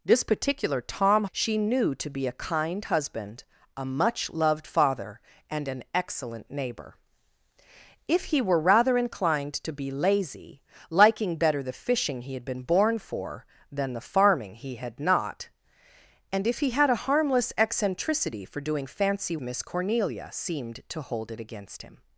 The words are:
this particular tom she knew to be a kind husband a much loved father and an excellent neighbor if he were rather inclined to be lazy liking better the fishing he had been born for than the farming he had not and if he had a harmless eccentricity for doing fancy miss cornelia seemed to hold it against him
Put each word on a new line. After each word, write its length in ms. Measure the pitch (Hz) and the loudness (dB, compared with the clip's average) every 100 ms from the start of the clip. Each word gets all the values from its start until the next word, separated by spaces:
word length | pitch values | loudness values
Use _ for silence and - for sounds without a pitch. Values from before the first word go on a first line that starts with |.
this 200 | 156 254 | 6 4
particular 580 | - 220 - 285 165 135 | 4 0 0 -2 0 0
tom 440 | - - 196 214 202 | -2 0 2 4 0
she 280 | - - 214 | -4 -2 0
knew 360 | 208 254 190 | 2 2 0
to 140 | 135 147 | 0 -6
be 180 | 139 131 | -4 -4
a 140 | - | -4
kind 460 | - 160 160 185 | -4 -2 -2 -4
husband 580 | - 170 143 117 101 120 - _ _ - | 0 0 0 -8 -8 -12 -20 _ _ -8
a 80 | |
much 460 | 131 131 202 - - | -4 2 0 0 -8
loved 360 | 160 156 156 - | 0 2 2 0
father 540 | 165 143 131 101 107 _ - _ | 2 2 2 -8 -12 _ -20 _
and 160 | 151 139 | -4 -4
an 160 | 131 - | -6 -4
excellent 580 | 180 180 - 123 117 - | -4 -2 -8 -8 -10 -8
neighbor 460 | 143 127 - - _ _ _ _ _ _ _ _ - - _ - | -6 -6 -8 -16 _ _ _ _ _ _ _ _ -20 -20 _ 0
if 200 | 349 - | 0 2
he 140 | 285 | 0
were 200 | 208 170 | 4 4
rather 360 | 160 214 240 247 | 6 6 6 2
inclined 580 | 240 - 180 147 143 | 0 0 0 0 -2
to 180 | - - | -6 -8
be 180 | 139 135 | -6 -6
lazy 720 | 135 175 202 170 98 85 139 _ - - | 0 2 2 0 -6 -14 -20 _ -20 -2
liking 460 | 160 214 214 196 165 | 6 6 6 -2 2
better 260 | 160 147 | 2 2
the 100 | 131 | -2
fishing 500 | - - 247 - 131 | -6 -2 0 0 -4
he 120 | 123 | -6
had 100 | 131 | -6
been 180 | 123 127 | -6 -6
born 360 | 127 175 214 226 | 2 4 4 2
for 480 | - 110 90 87 - _ _ | -4 -6 -4 -8 -14 _ _
than 220 | 139 135 | -4 -4
the 80 | 120 | -4
farming 540 | - 196 202 160 101 104 | -2 4 6 4 -2 -10
he 200 | 139 117 | -10 -6
had 240 | 123 117 | -8 -4
not 480 | 160 170 104 - - _ _ _ _ - _ _ _ | 2 2 0 -8 -16 _ _ _ _ -20 _ _ _
and 160 | 196 202 | 0 0
if 140 | 240 | 0
he 100 | 277 | 0
had 200 | 240 285 | 2 2
a 160 | 233 - | 2 2
harmless 460 | 294 302 254 - - | 2 4 2 0 0
eccentricity 840 | - - 202 185 - 311 160 110 | 0 2 -2 -2 -2 -2 -2 -6
for 160 | - 147 | -8 -6
doing 260 | 143 151 135 | -2 -2 -4
fancy 500 | - 196 196 - 160 | 0 0 0 -2 -4
miss 220 | 123 123 | -4 -6
cornelia 680 | - 180 185 233 185 104 78 | -4 -4 0 0 0 -4 -8
seemed 500 | - - 160 117 113 - | -6 -4 -4 -6 -10 -10
to 120 | 160 | -10
hold 300 | 139 113 110 | -4 -6 -4
it 80 | 117 | -8
against 440 | 113 107 101 - | -8 -10 -10 -14
him 180 | 110 - _ | -14 -20 _